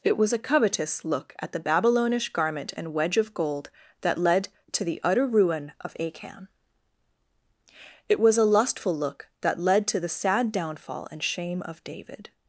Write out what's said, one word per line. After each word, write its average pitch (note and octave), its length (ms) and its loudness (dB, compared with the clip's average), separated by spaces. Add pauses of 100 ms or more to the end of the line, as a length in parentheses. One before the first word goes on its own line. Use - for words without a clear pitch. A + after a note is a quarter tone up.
It D#3+ 140 2
was G#3+ 160 4
a A3+ 60 -2
covetous A3+ 640 0
look D3+ 360 -4
at - 100 -8
the - 80 -6
Babylonish A#3 680 2
garment D#3 460 -4
and E3 180 -8
wedge D#3 240 0
of A3 160 0
gold D3 360 -4 (320)
that - 160 0
led F3 320 2 (220)
to - 120 -4
the E3 200 -4
utter A3 220 2
ruin E3+ 460 2 (100)
of - 180 -10
Achan. E3 480 -8 (1600)
It G#3 120 4
was A3 180 6
a A3 80 4
lustful G#3 500 2
look D3 320 -6 (140)
that - 180 0
led F#3+ 280 4
to F#3 120 0
the E3 80 -4
sad G#3+ 440 0
downfall D#3+ 600 -6
and D#3 100 -10
shame F3 420 -4
of - 200 -12
David. - 460 -12 (180)